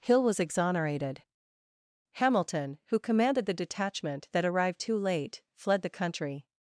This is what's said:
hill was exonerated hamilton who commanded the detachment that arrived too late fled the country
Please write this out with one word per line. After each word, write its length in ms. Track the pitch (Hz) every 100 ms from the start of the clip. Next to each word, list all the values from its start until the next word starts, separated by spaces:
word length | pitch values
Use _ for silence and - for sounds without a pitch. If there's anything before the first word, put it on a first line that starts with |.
hill 200 | - 247
was 160 | 247 196
exonerated 840 | 165 - 175 180 156 143 135 135 _ _ _ _ _ _ _ _ _
hamilton 680 | - 254 233 170 151 139 143 _
who 100 | 220
commanded 480 | - 220 240 262
the 80 | 202
detachment 760 | 175 175 - 196 - 156 139 -
that 120 | 175
arrived 380 | 175 185 185 175
too 180 | - 214
late 460 | 196 170 143 - _
fled 280 | _ - 196
the 60 | 180
country 560 | - 175 - 151 139 _ _